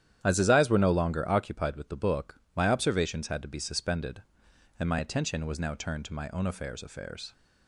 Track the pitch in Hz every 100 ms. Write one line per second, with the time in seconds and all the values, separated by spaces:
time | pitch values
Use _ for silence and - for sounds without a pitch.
0 | _ _ 101 92 98 131 139 107 95 87
1 | 85 80 - 101 - - 76 71 - 71
2 | 101 73 - - _ - - - 156 92
3 | 82 82 78 76 71 71 - - - 85
4 | 73 - - _ _ _ _ - 85 80
5 | 76 135 151 82 78 76 80 76 - 76
6 | 73 78 73 90 95 87 69 60 - -
7 | 50 - - _ _ _